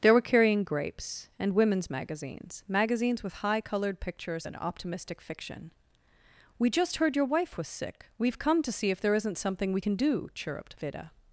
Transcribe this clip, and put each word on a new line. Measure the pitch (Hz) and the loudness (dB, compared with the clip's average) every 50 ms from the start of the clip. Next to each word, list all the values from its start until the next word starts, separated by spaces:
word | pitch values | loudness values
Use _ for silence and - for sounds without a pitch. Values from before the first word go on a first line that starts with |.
They | - 214 | 10 8
were | 226 240 | 8 8
carrying | 233 - 247 233 226 220 208 208 196 | 6 6 6 6 6 6 4 2 0
grapes, | - 151 143 147 - - - - - - - - _ _ - | 0 -2 -4 -4 -6 -8 -10 -12 -10 -10 -12 -14 _ _ -4
and | 190 202 185 | -2 2 4
women's | 202 220 220 196 190 170 - | 4 4 4 2 0 -2 -4
magazines, | - 165 - - 156 151 147 135 - - - 170 - - _ | -6 -8 -6 -8 -10 -10 -10 -12 -12 -14 -14 -16 -16 -16 _
magazines | - 190 196 220 226 240 220 240 240 240 226 - | -2 0 0 2 2 0 0 0 0 0 -2 -4
with | 190 - | -10 -8
high | - - 202 214 220 | -4 -2 0 0 -2
colored | - - 220 202 202 202 190 _ | -2 -2 -2 -2 -2 -2 -4 _
pictures | - 185 - - - - 165 165 - | -8 -8 -8 -8 -8 -6 -6 -6 -6
and | - - | -10 -10
optimistic | - - 170 175 - - 175 170 175 - - 170 - | -6 -6 -6 -6 -6 -8 -8 -8 -8 -8 -10 -12 -12
fiction. | - - 165 - - - - - 156 165 _ _ _ _ _ _ _ _ _ _ _ - - - - _ _ | -10 -12 -12 -10 -10 -12 -12 -12 -14 -16 _ _ _ _ _ _ _ _ _ _ _ -20 -20 -20 -20 _ _
"We | - 233 240 | 0 0 2
just | - 330 359 - - | 4 2 2 2 2
heard | - 320 311 254 | 2 2 2 4
your | 285 285 | 2 2
wife | 254 294 330 359 - - | 2 2 0 0 -2 -4
was | - 160 - | -8 -8 -8
sick. | - - - - - _ - - _ | -6 -8 -8 -8 -8 _ -20 -20 _
We've | - 226 247 240 - | 0 0 0 0 0
come | - 294 320 339 | 2 2 4 4
to | 302 254 | 2 0
see | 208 - - 196 | -2 0 0 0
if | 185 - | 0 2
there | - 208 208 | 2 2 2
isn't | 214 202 220 175 | 2 2 -2 -4
something | - - 196 190 - 202 190 | -2 -4 -4 -2 0 0 0
we | 190 196 | 0 0
can | - 208 202 | 2 0 0
do," | 185 254 302 269 185 - - - | 2 2 2 2 0 -2 -6 -10
chirruped | - - - 147 - - - - - | -10 -8 -8 -8 -8 -10 -14 -12 -8
Vida. | - 143 - 156 156 160 - - _ - | -8 -6 -6 -8 -12 -14 -18 -20 _ -20